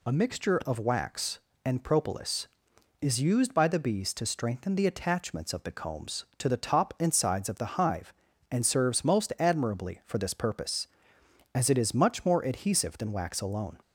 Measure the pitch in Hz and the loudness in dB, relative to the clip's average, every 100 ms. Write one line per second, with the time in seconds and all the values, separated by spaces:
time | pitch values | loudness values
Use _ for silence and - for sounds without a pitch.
0 | - 143 247 - - 180 - 117 110 120 | 0 2 2 0 0 0 0 0 2 2
1 | 67 - - - _ _ 131 127 - 156 | 0 -4 -6 -6 _ _ -2 -2 4 2
2 | - - - - - _ _ _ _ _ | 2 -6 -4 -6 -6 _ _ _ _ _
3 | 143 117 147 226 254 160 160 170 131 101 | 0 2 2 4 2 4 4 4 0 -2
4 | 95 - 113 - 117 123 196 190 196 - | -4 -4 -6 -2 -2 -2 -2 0 0 0
5 | 180 180 - - - 85 - - 82 78 | -2 -2 -2 -8 -6 -6 -6 -8 -8 -8
6 | 80 - - _ 135 123 - 151 190 - | -8 -10 -12 _ -2 -2 2 2 2 -2
7 | 165 - 98 95 98 107 110 - 175 85 | 0 2 2 0 -4 -6 -4 0 0 0
8 | - _ _ _ _ - 117 139 127 120 | -8 _ _ _ _ -2 0 2 2 2
9 | 139 202 - - 170 165 120 98 90 82 | 2 2 0 0 2 2 0 -2 -6 -10
10 | - 110 95 - 113 101 - - - _ | -6 -4 -2 -2 -4 -2 -6 -6 -8 _
11 | _ _ _ _ _ - 127 127 110 120 | _ _ _ _ _ 0 4 4 4 4
12 | 165 - 185 175 131 127 196 196 - - | 2 2 0 2 0 -4 0 0 -2 -6
13 | 110 104 85 - 98 104 98 80 _ | -4 -4 -4 -4 -4 -4 -6 -10 _